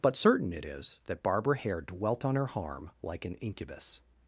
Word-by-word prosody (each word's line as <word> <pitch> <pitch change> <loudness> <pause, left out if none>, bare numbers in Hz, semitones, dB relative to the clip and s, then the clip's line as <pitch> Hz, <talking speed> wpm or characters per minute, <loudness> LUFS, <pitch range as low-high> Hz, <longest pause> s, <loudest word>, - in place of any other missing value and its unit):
But - - +5
certain 90 - +8
it 80 -3 -7
is 75 - -6
that - - -6
Barbara 140 +8 +3
Hare 100 -10 -3
dwelt 105 - -2
on 135 0 +3
her 135 0 +2
harm 75 - -7
like - - -7
an 90 0 -6
incubus. 105 -2 -6
100 Hz, 195 wpm, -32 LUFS, 85-130 Hz, -, certain